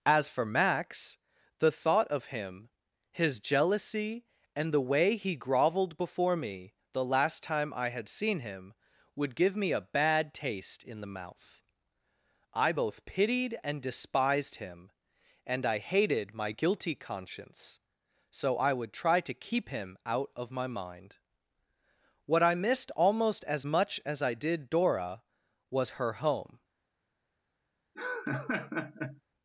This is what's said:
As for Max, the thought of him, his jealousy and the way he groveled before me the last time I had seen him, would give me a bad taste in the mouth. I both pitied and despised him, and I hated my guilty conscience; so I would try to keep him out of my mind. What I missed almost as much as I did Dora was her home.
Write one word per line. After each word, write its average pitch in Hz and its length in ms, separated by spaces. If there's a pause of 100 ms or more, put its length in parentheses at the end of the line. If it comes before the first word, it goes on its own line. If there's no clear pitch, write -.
As 151 220
for - 180
Max, 147 720 (420)
the 160 120
thought 180 360
of 143 180
him, 101 440 (420)
his 147 280
jealousy 214 840 (300)
and 156 180
the 147 80
way 147 340
he 196 200
groveled 143 600
before 180 400
me 98 380 (180)
the 131 140
last 135 380
time 151 320
I 123 140
had 120 200
seen 208 300
him, 98 340 (420)
would 143 200
give 185 200
me 196 160
a 117 100
bad 156 520
taste 107 500
in 117 160
the 104 80
mouth. 92 540 (920)
I 143 200
both 131 340
pitied 226 580
and 147 180
despised 135 760
him, 87 360 (540)
and 131 220
I 113 100
hated 127 560
my 107 180
guilty 156 460
conscience; - 840 (500)
so 131 260
I 139 160
would 120 200
try 175 260
to 151 140
keep - 360
him 98 360
out 120 320
of 123 140
my 127 160
mind. 92 500 (1080)
What 165 180
I 175 120
missed 214 360
almost 214 540
as 143 220
much 160 400
as 143 160
I 131 140
did 147 340
Dora 113 540 (480)
was 127 300
her 117 140
home. 123 440 (2750)